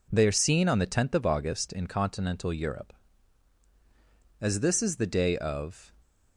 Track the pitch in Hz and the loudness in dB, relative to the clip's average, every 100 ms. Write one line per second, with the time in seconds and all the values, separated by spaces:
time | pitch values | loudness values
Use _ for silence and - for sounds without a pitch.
0 | _ 104 107 101 - 156 180 113 90 - | _ 4 4 4 2 2 4 2 2 0
1 | 131 170 104 76 73 - - 95 87 101 | 0 2 2 0 -2 -4 -6 -6 -4 -2
2 | 98 - 92 87 92 80 80 - - - | -4 -2 -4 -4 -4 -4 -4 -6 -14 -20
3 | _ _ _ _ _ _ _ _ _ _ | _ _ _ _ _ _ _ _ _ _
4 | _ _ _ _ 107 101 143 180 220 160 | _ _ _ _ -2 0 0 0 -2 -2
5 | 104 92 90 87 76 71 76 - - - | 0 2 2 0 -2 -4 -8 -12 -20 -20
6 | _ _ _ | _ _ _